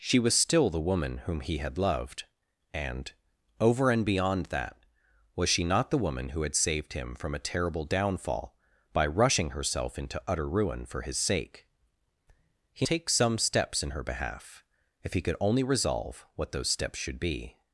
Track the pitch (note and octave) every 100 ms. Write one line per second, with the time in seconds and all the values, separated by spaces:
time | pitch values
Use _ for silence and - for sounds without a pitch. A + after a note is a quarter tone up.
0 | - B2+ A#2 - - E3 A#2+ D#2+ D#2+ F#2+
1 | C#2 B1+ - D#2+ C2 D2+ C#2 C#2+ F#2+ C2+
2 | B1 - - _ _ _ _ D2+ C#2 B1+
3 | C2+ _ _ _ _ _ A2 B2 C3 A#2
4 | G#2+ F#2 F#2 F#2+ D#2+ C#2 A1 - _ _
5 | _ _ _ - F2 - E2+ G2 B2+ D3
6 | F2+ B1+ C2+ D#2 D2+ - - D2+ - D2+
7 | B1 - D2+ D2 - F2+ F2 D#2+ D2+ F#2
8 | G2+ F#2 - A1+ - _ _ _ _ D#2+
9 | D2+ D#2+ B2+ - D#2 C#2 C#2 C2+ B1+ -
10 | C#2 D2+ - E2 C#2+ F#2 G2 A#1+ A#1+ C2
11 | D2 C2 - F#2 - - _ _ _ _
12 | _ _ _ _ _ _ _ - C3+ E3
13 | - - A#2 A2+ - A2+ - - D2 C2+
14 | B1+ B1+ B1+ - - - _ _ _ _
15 | - F#2+ F2+ - G2+ B2 B2+ C3 E2 A#1
16 | A1+ - - - D2 C#2 - - - -
17 | - C2 F2 C2 A#1 _ _